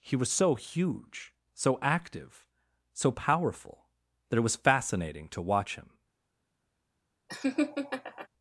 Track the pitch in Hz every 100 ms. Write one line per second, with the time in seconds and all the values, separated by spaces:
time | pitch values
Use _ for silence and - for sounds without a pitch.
0 | - 131 123 - 185 123 - 165 180 -
1 | - - - _ _ - 135 127 139 170
2 | - - 65 - _ _ _ _ _ -
3 | 139 123 - 160 151 - - - _ _
4 | _ _ _ 117 113 - 139 135 - 95
5 | 82 76 78 - 87 101 98 - - _
6 | _ _ _ _ _ _ _ _ _ _
7 | _ _ _ - 269 285 294 - 277 269
8 | - - - _